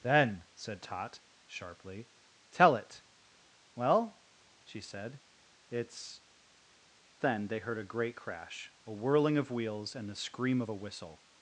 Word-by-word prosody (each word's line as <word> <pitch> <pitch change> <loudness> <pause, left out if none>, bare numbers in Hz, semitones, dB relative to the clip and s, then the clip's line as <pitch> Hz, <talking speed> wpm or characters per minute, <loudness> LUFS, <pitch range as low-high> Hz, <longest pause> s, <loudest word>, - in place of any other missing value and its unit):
"Then," 125 - +5
said - - -9
Tot, - - -8 0.3
sharply, 95 +5 -12 0.4
"tell - - +10
it!" - - -9 0.7
"Well," 220 - +3 0.4
she - - -12
said, 115 +8 -10 0.5
"it's" 120 0 -7 1.0
Then 105 -1 +2
they 110 - -2
heard 115 0 -4
a 110 - -6
great 115 +3 -2
crash, - - -10
a 110 - -10
whirling 145 +7 +4
of 140 -2 +1
wheels 110 -3 -4
and 105 -2 -8
the 105 - -9
scream 125 +4 0
of 115 - -4
a 110 - -4
whistle. 100 -6 -11
115 Hz, 135 wpm, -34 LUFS, 105-130 Hz, 1.0 s, tell